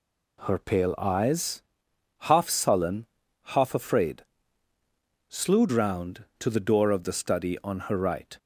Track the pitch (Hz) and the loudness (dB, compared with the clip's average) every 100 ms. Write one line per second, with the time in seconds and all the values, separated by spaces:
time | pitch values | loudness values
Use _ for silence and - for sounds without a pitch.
0 | _ _ _ _ - 92 - 98 90 - | _ _ _ _ -2 -2 0 0 0 -2
1 | 98 92 117 165 - - _ _ _ _ | -2 0 0 -2 -4 -10 _ _ _ _
2 | _ _ - 160 170 - - 98 85 101 | _ _ 4 4 4 -2 2 2 2 -4
3 | 117 _ _ _ - - 131 135 - 123 | -10 _ _ _ -4 0 0 -2 0 0
4 | 82 64 _ _ _ _ _ _ _ _ | 0 -4 _ _ _ _ _ _ _ _
5 | _ _ _ - - 208 226 117 104 90 | _ _ _ -8 2 2 4 2 0 -2
6 | 87 - - _ 131 110 95 107 104 98 | -8 -12 -20 _ -2 -2 2 4 4 2
7 | 87 - - 90 90 90 101 95 - 101 | -2 -6 -2 -2 -2 -6 -6 -8 -4 -2
8 | 92 82 - - | -2 -4 -10 -20